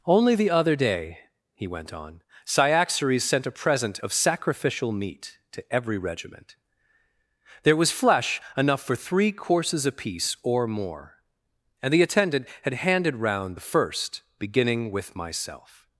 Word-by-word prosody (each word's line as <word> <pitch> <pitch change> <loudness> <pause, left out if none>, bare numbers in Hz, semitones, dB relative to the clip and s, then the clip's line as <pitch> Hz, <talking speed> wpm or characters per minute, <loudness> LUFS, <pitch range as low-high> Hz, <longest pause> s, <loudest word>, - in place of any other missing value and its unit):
Only 215 +8 +6
the 215 -3 +2
other 165 -2 +3
day," 85 - -1 0.3
he - - -9
went 85 -2 -11
on, 80 +1 -14 0.2
"Cyaxares 145 -3 +3
sent 135 - +1
a - - -4
present 125 - -1
of - - -8
sacrificial 115 -3 0
meat 100 -2 -8
to - - -13
every 110 -5 -1
regiment. 85 -2 -10 1.1
There 150 0 +7
was 165 -1 +4
flesh 245 -3 +3 0.2
enough 135 0 +2
for 130 - -2
three 195 - +1
courses 170 -5 0
apiece 110 -10 -2
or 120 -1 0
more, 85 -9 -9 0.6
and 135 +3 -1
the 170 +2 +8
attendant 170 - +2 0.2
had 135 +2 -4
handed 185 -7 +2
round 100 -5 -3
the - - -14
first, - - -1 0.2
beginning 115 +1 0
with 100 0 -7
myself. 85 -2 -9
125 Hz, 145 wpm, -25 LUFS, 100-165 Hz, 1.1 s, the